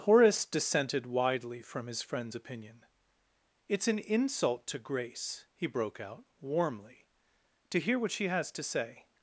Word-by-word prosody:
Horace 215 0 +9
dissented 140 -4 +1
widely 125 -1 0
from 115 - -8
his 115 -1 -4
friend's 115 -1 -6
opinion. 115 -2 -12 0.8
"It's 200 +2 +1
an 215 -2 +3
insult 215 - +1
to 145 - -4
Grace," 125 0 -5
he - - -1
broke - - -3
out, - - -11 0.2
warmly, 135 -7 -3 0.6
"to 180 - +2
hear 245 +7 +2
what 220 -4 -1
she 195 -3 0
has 180 -4 -1
to - - -6
say!" - - -4
135 Hz, 150 wpm, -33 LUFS, -, 0.8 s, Horace